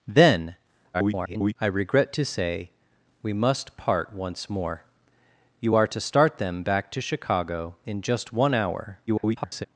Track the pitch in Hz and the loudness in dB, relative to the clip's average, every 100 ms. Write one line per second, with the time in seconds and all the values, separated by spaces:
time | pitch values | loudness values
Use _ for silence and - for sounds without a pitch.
0 | - 107 170 85 82 90 _ _ _ 90 | 4 8 8 6 -2 -12 _ _ _ 0
1 | 101 101 90 110 104 - 107 95 95 135 | 0 0 -4 -2 -2 0 -2 0 2 2
2 | 139 - 139 - 87 87 92 _ _ _ | 2 -2 -4 -2 -2 -2 -8 _ _ _
3 | _ _ 110 104 117 135 - - - 92 | _ _ -6 0 0 0 -6 -6 0 0
4 | 82 101 92 85 - 101 85 82 _ _ | -2 -8 -8 -8 -6 -4 -4 -6 _ _
5 | _ _ _ _ _ _ 113 110 107 107 | _ _ _ _ _ _ 2 4 2 0
6 | - 139 156 - 95 90 90 98 - 131 | 0 4 4 2 -4 -4 0 -2 -2 -10
7 | - 156 - 95 85 85 82 87 - 101 | -6 -6 -2 -2 0 -6 -6 -10 -8 -6
8 | 95 120 - 113 139 120 95 - - 95 | -2 -4 -2 0 2 2 0 -2 -8 -12
9 | - 107 110 113 - - - | -4 0 0 -2 -6 -8 -12